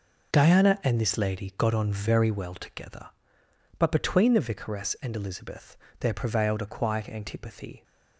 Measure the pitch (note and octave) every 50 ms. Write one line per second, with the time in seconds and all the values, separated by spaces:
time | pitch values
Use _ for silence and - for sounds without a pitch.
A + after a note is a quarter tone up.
0 | _ _ _ _ _ _ - D3 C#3+ D#3+ F3+ F#3+ G3 G3+ G3 G3 - C3+ A#2+ A2+
1 | A2 - - A#2 G#2 G2 F#2+ - G2 F#2+ _ - A#2 A2+ A2 A2 G#2+ G#2 G2 G2+
2 | G2+ A2 A2+ A2+ A2+ A2+ G#2 G2+ F#2 F2 F2 - - - _ - - - - -
3 | - - _ _ _ _ _ _ _ _ _ _ _ _ - _ E3+ D#3+ - D3+
4 | - - - F#3 G#3+ B3 A#3+ A3 B2+ - G#2 - - - G#2+ G2+ G2 - - -
5 | - B2 G#2+ A2 G2 G2 F#2 - - - E2 - - - - - _ - _ -
6 | - A#2 G#2+ - - A#2 G#2+ A2+ G#2+ G#2+ G#2+ G#2+ A2 G#2 - - B2 A2 G#2+ A2
7 | G2+ - - A2 G#2 - - - - A2+ - - - - - - _ _ _ _
8 | _ _ _